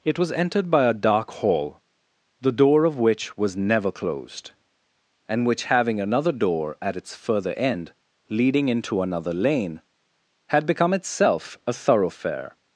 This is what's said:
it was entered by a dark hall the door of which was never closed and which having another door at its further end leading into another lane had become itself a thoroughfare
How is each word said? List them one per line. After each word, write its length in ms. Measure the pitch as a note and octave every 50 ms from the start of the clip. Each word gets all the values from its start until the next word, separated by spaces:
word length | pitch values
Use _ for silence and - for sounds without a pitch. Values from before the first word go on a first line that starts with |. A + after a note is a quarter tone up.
| _
it 140 | D#3 D3
was 140 | - F3+ D#3+
entered 400 | - D3 F3 F3 - G3+ F#3+ F3
by 140 | E3 D3 C3
a 100 | A#2+ A2+
dark 340 | G#2+ G2 A2 G#2 G#2+ A2+ -
hall 520 | - - - G#2 F2 D2+ D2 D2 - _ _ _ _ _ _ _ _ _ _ _ _ _
the 100 | B2 C3
door 340 | A#2 G#2+ C#3 C#3 D3 D3+ D#3
of 120 | E3 D3+
which 400 | B2+ A#2 A2+ G#2+ - - - -
was 180 | - G#2 G2+ F2+
never 360 | G2 G2 G2+ A2+ A2 G2 G2
closed 600 | - - G#2 F2+ D2+ C#2 B1 B1 - - - - _ _ _ _ _ _ _ _ _ _ _ _ _ _ _ -
and 160 | A2 A#2 A#2+
which 200 | A#2+ A#2 - -
having 340 | - C3 B2 A#2 A#2 A2+ G#2
another 320 | G2 G2+ A2+ C3+ D3+ F3
door 440 | D3+ A#2 G#2+ F#2 E2+ D#2+ D#2 D2+ D2 _
at 140 | - G2 F2+
its 180 | F2+ _ - -
further 400 | - - - A2 G#2 F#2 F#2 -
end 400 | - B2 C3+ A2 F2+ E2+ - _ _ _ _ _ _ _
leading 400 | _ A2 A2 B2 C3+ C3+ D3 C#3+
into 360 | C3 A#2 A#2 - - A2+ F#2+ F#2
another 300 | F#2 F2+ E2+ D#2+ F2 E2+
lane 480 | F2 G#2 C3+ D#3 C3+ G2+ F2 D#2+ D#2+ _ _ _ _ _ _ _ _ _ _ _ _ _
had 180 | _ - D3 D3+
become 300 | D#3 E3 - F3 F3 F#3+
itself 640 | F#3+ - - - - G3 - F2+ E2 - - - - _
a 60 | - B2
thoroughfare 840 | - - - B2+ G#2 F#2+ E2+ - - - - D2 C2 B1+ - - _ _ _ _